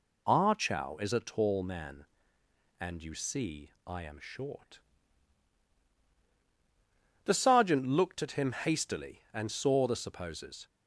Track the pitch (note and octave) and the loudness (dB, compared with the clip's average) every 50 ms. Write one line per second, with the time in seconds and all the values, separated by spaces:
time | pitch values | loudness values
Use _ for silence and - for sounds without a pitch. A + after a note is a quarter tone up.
0 | _ _ _ _ _ - - D3+ F#3+ G#3 G#3+ - - - G2+ D2+ C#2 C#2 D2+ E2 | _ _ _ _ _ 4 6 6 6 4 2 2 0 -2 -2 -2 -4 -6 -6 -6
1 | G#2 G2+ A#2+ A2+ - - - - G#2+ G#2 G2 G2 F#2 F2+ F#2 F2 D#2 C#2 C#2 C#2+ | -4 0 0 -2 -2 -2 0 2 2 2 2 0 -2 -4 -6 -6 -8 -8 -12 -14
2 | D2 _ _ _ _ _ _ _ _ _ _ _ _ _ _ _ F2 F2 F2 E2 | -18 _ _ _ _ _ _ _ _ _ _ _ _ _ _ _ -8 -6 -6 -8
3 | D#2+ D#2+ D#2 - - - - C#3+ B2 F2 D2+ D2 C#2+ - _ _ _ - F2 F2+ | -10 -10 -10 -8 -8 -6 -4 -4 -4 -4 -6 -10 -14 -18 _ _ _ -10 -8 -8
4 | E2+ D2+ D2 C#2+ - - - - C3+ C#3+ - - - _ - - _ _ _ _ | -8 -10 -14 -14 -16 -16 -12 -10 -10 -10 -10 -14 -16 _ -20 -20 _ _ _ _
5 | _ _ _ _ _ _ _ _ _ _ _ _ _ _ _ _ _ _ _ _ | _ _ _ _ _ _ _ _ _ _ _ _ _ _ _ _ _ _ _ _
6 | _ _ _ _ _ _ _ _ _ _ _ _ _ _ _ _ _ _ _ _ | _ _ _ _ _ _ _ _ _ _ _ _ _ _ _ _ _ _ _ _
7 | _ _ _ _ _ - F#3+ - - C4 B3+ B3 A3+ F3+ D#3 C3+ C3 B2+ C3+ D#3+ | _ _ _ _ _ 0 0 4 6 8 8 8 8 6 4 2 2 2 4 2
8 | F#3 - - - D#3 - - - C#3 C3 A#2 - - E3+ D#3+ - - - G2+ D2+ | 2 2 0 -6 -6 -4 -2 -2 -2 -2 -2 -2 0 0 0 0 -2 -4 -4 -6
9 | C#2+ C2+ - - _ _ - A2 G#2+ A2 - - - C#3+ C3+ C#3 C3 A#2+ A#2+ - | -6 -12 -14 -18 _ _ -6 -6 -4 -4 -6 0 2 4 4 4 4 2 0 -4
10 | - G2+ - - F2+ E2+ D#2 - - C#2+ - - - _ _ _ _ | -4 -10 -10 -8 -10 -8 -8 -10 -12 -14 -16 -16 -18 _ _ _ _